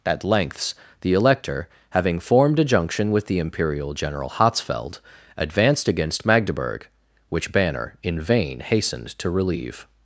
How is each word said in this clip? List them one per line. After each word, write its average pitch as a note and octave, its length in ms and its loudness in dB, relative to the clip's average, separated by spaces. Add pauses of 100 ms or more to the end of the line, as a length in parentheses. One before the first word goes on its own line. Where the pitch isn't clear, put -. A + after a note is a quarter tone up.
At E2+ 180 0
lengths, F#2+ 500 0 (280)
the F#2 120 2
Elector, F#2+ 540 2 (240)
having F2 280 2
formed C#3+ 400 4
a D#3 60 4
junction G#2+ 460 2
with G#2 160 0
the F#2 120 0
Imperial D2+ 540 -2
General C#2+ 360 -6
Hatzfeld, - 720 0 (380)
advanced G#2 500 2
against E2 380 -2
Magdeburg, D2 640 0 (420)
which E2 220 -4
Banner D#2 520 0
in E2+ 160 -4
vain D#2+ 400 0
hastened C2 480 -2 (120)
to - 100 -4
relieve. F2 580 -4 (180)